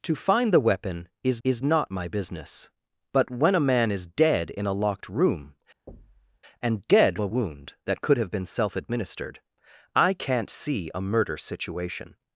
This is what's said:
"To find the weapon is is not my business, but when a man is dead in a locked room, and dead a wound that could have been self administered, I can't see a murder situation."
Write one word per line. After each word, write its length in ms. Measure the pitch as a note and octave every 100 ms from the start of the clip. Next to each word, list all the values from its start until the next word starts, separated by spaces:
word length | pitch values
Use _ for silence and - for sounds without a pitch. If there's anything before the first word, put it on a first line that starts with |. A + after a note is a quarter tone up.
"To 120 | -
find 360 | D#3 - A3 A#3+
the 140 | F3
weapon 440 | A2+ F#2+ G2 E2+ F2 _
is 200 | B2+ A#2
is 200 | C3 A#2+
not 280 | C#3 D#3+ -
my 160 | F#2+ F2
business, 640 | G#2 F2+ E2+ D2 - - _ _ _ _
but 200 | C3+ B2+
when 240 | B2 D#3+
a 120 | G3 C#3
man 240 | B2+ A2+
is 140 | G2
dead 460 | F2 - D#3 A2 E2
in 160 | - G2+
a 60 |
locked 360 | G2 G#2 G2 -
room, 460 | G2+ F3 E2+ C#2+ - _ _ - - - _ _ _ - _
and 240 | A#2+ A2 -
dead 340 | A3 B2+ F2
a 120 | G#2
wound 420 | A#2 F#2+ C#2+ C#2 _
that 160 | - G2
could 160 | - C3
have 160 | G2
been 140 | G2+ F#2
self 320 | - G#2 F#2+
administered, 640 | - A#2+ F#2+ - C#2+ - _ _ _ - _
I 200 | B2+ E3+
can't 360 | F#3+ - B2 -
see 400 | - - B2 D#2+
a 80 | F#2
murder 340 | G2 A2+ F2+ D#2
situation." 800 | - F#2 - E2+ F2 - - - _